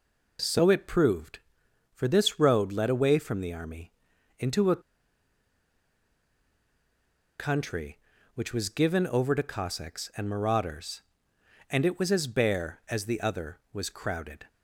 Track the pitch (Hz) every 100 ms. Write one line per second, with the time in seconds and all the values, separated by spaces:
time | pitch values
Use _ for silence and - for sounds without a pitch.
0 | _ _ _ - - - 175 190 - -
1 | 143 87 76 - _ _ _ _ _ _
2 | 127 185 208 - 147 117 98 101 110 127
3 | 139 151 - 101 90 85 82 80 85 _
4 | _ _ _ _ 123 202 190 170 _ _
5 | _ _ _ _ _ _ _ _ _ _
6 | _ _ _ _ _ _ _ _ _ _
7 | _ _ _ - 147 143 - 90 73 -
8 | _ _ _ - 113 120 101 - 160 185
9 | 185 120 127 143 - - 90 - 82 -
10 | - - 104 101 107 113 92 76 - -
11 | _ _ _ _ _ _ _ 135 160 170
12 | 185 196 139 113 113 92 82 - - 113
13 | 101 117 110 92 76 85 _ 104 92 -
14 | 110 85 76 76 - _